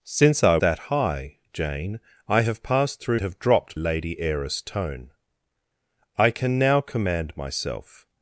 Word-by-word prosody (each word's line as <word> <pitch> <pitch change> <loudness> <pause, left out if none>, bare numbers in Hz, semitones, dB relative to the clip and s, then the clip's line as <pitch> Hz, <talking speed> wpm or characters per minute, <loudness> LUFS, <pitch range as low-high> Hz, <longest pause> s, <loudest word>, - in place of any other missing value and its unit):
Since 150 0 +4
I 85 - +7
that 80 +1 +2
high, 75 - -2
Jane, 80 +9 -5 0.3
I 110 +3 +5
have 115 0 -3
passed 140 +2 0
through 115 -1 0
have 95 -2 -6
dropped 80 - +2
lady 80 +1 -3
heiress 75 -4 -2
tone. 65 -3 -7 1.1
I 115 - +6
can 125 +2 -1
now 135 +1 +5
command 90 - -3
myself." 70 -1 -7
95 Hz, 140 wpm, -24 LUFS, 80-125 Hz, 1.1 s, I